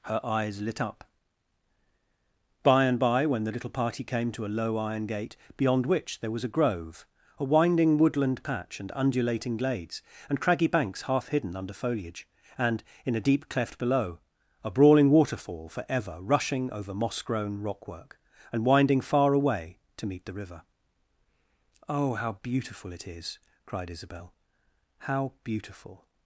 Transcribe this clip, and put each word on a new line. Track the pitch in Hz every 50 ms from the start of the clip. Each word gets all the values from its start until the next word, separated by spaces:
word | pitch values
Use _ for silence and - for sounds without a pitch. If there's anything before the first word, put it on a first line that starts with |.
| -
Her | - 110 110 -
eyes | 120 110 110 107 107 101 101
lit | 104 110 110 -
up | 120 107 - _ - _ _ _ _ _ _ _ _ _ _ _ _ _ _ _ _ _ _ _ _ _ _ _ _ _ _ _ _ _ _ _ _
by | 139 131 135 135
and | 127 123 117
by, | 127 120 120 131 147
when | 156 131 110 107
the | 110
little | 107 123 - 120
party | - 131 120 117 - - 120
came | - 127 117 120 120
to | 107 - 110
a | 101 104
low | 110 113 113 110
iron | 110 107 107 110 107 110
gate, | 104 110 104 104 - - _ - - -
beyond | - 135 131 127 131 120
which | 135 180 160 - - - -
there | - 110
was | 113 117 120
a | 113
grove, | - 156 156 127 98 85 82 82 - - - _ _ _ _ _ _ _
a | 147
winding | 131 147 156 165 175 175 165 165 160 151
woodland | 151 160 156 - 143 139 131 131 - _
patch, | - 131 92 87 _ - -
and | 101 95 -
undulating | 135 135 139 120 127 120 120 117 113 - 123 113
glades, | 110 127 135 127 95 82 80 - - _ _ - - - -
and | 143 139
craggy | - 180 175 143 170
banks | 156 - 165 131 95 95 - -
half | - 131 131 - -
hidden | - 147 - 92 87
under | 95 95 95 98
foliage, | - - 123 123 107 90 85 87 - - _ _ _ _ - - -
and, | 127 117 113 107 - - - - _
in | 139 120
a | 113
deep | 95 139 139 143 - _
cleft | - 143 120 - - -
below, | 123 120 135 131 110 90 85 - _ _ _ _ _ _ _ _ -
a | 110
brawling | 92 127 143 147 151 151 143 139
waterfall | 143 160 147 - 117 107 - - 90 80 80 82
for | - - - -
ever | 131 127 101 95 78 85
rushing | 92 104 143 143 - - 143 131 127 127
over | 107 104 98 98 95
moss | 101 117 110 - - -
grown | - 117 110 104 104 104 101 104
rockwork, | 104 98 _ - - 85 85 - _ - _ _ _ _ _ - - -
and | 117 110
winding | 127 135 139 139 135 139 131
far | 123 - - 143 143 143 139
away | 143 143 139 113 90 82 85 - _ _ _ _
to | - -
meet | 101 95 90 _
the | - 92
river. | 101 101 87 87 80 _ _ _ _ _ _ _ _ _ _ _ _ _ _ _ _ _ _ _ _ _ _ _ _ - -
"Oh, | 151 143 143 135 120
how | 107 117 117 107 - -
beautiful | 123 123 131 120 - 98 - - 92 87
it | 87 -
is!" | 95 85 85 82 - - - _ _ _ _ _
cried | - - 95 90 87
Isabel; | 87 82 - - - 85 87 87 _ _ _ _ _ _ _ _ _ _ _ _ _ _
"how | - - 139 135 135 127 _ _ _
beautiful!" | 120 110 104 - - 95 - - 98 98 - _ _ _ _ _